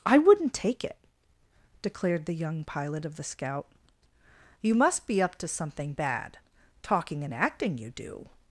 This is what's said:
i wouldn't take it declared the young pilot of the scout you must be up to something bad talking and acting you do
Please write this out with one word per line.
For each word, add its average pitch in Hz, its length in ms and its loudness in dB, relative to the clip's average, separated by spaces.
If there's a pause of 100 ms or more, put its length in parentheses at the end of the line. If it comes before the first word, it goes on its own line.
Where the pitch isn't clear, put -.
i 247 120 8
wouldn't 339 360 8
take - 300 -4
it - 140 -8 (840)
declared 175 440 -2
the 170 80 -6
young 160 300 -6
pilot 151 420 -6
of 156 100 -10
the - 80 -12
scout 139 440 -8 (960)
you 220 140 4
must 285 320 2
be 196 140 2
up 180 160 0
to 175 100 -6
something 147 460 -6
bad 135 440 -4 (440)
talking 165 420 -2
and 131 100 -8
acting 165 440 -2
you 113 140 -10
do - 380 -14 (220)